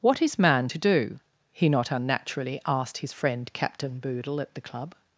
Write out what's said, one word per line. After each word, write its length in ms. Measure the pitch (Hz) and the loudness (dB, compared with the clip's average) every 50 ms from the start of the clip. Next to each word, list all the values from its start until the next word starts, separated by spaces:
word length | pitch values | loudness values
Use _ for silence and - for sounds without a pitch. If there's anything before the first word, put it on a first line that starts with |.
"What 200 | - 233 269 - | 4 4 4 4
is 180 | 330 294 - - | 2 0 2 4
man 280 | 185 165 139 127 127 | 4 6 6 4 2
to 120 | 123 - 160 | -2 -4 0
do?" 400 | - 202 196 147 110 - - 135 _ _ _ _ _ _ | 2 4 4 4 2 0 -6 -14 _ _ _ _ _ _
he 180 | _ - 175 156 | _ 2 4 4
not 220 | 147 127 120 - | 6 4 2 0
unnaturally 680 | 143 123 123 131 135 - - - - 143 131 127 135 - _ | -2 -2 0 0 0 0 -2 -6 -8 -6 -6 -6 -8 -6 _
asked 340 | - 143 131 127 - - - | -2 -2 -2 -2 -6 -8 -8
his 120 | - 135 - | -10 -10 -6
friend 380 | - - 139 120 123 123 - _ | -2 -2 -2 -2 -2 -8 -10 _
Captain 460 | - 139 - - - 147 135 127 127 | -4 -4 -4 -2 -6 -8 -6 -6 -6
Boodle 400 | 123 139 127 123 120 139 143 147 | -6 -6 -6 -6 -6 -6 -6 -6
at 140 | 139 - _ | -6 -8 _
the 60 | 143 | -14
club. 340 | - - - 120 135 175 185 _ _ _ _ | -14 -12 -10 -10 -12 -12 -14 _ _ _ _